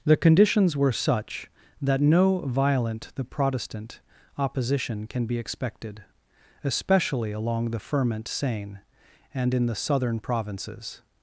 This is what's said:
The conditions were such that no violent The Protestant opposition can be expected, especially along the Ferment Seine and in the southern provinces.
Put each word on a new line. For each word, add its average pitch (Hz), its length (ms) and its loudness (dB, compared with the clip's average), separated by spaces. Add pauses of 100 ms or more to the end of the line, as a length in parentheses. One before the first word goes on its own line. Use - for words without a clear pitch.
The 151 140 6
conditions 180 580 6
were 139 160 2
such - 580 -4 (320)
that 135 200 0
no 175 380 4
violent 127 760 0
The 135 80 -4
Protestant 123 760 -4 (380)
opposition 127 680 -2
can 120 200 -2
be 117 120 -2
expected, 110 680 -8 (600)
especially 135 680 0
along 117 400 -2
the 113 80 -4
Ferment 113 500 -2
Seine 101 500 -4 (560)
and 127 180 2
in 123 140 2
the 117 80 0
southern 123 440 0
provinces. 107 840 -6 (220)